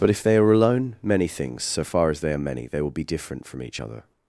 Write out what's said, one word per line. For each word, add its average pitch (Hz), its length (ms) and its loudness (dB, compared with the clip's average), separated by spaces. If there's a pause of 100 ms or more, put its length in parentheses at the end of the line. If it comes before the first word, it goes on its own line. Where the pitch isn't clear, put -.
But 104 80 4
if 107 140 0
they 110 140 4
are 107 140 6
alone 117 520 4
many 98 240 2
things, 64 360 -6
so - 200 -4
far 82 260 2
as 73 120 -2
they 78 120 0
are 73 60 -2
many 65 260 -4
they 73 160 -4
will 73 160 -4
be 78 60 -4
different 67 420 -8
from 65 160 -12
each 62 200 -10
other. 57 260 -10 (220)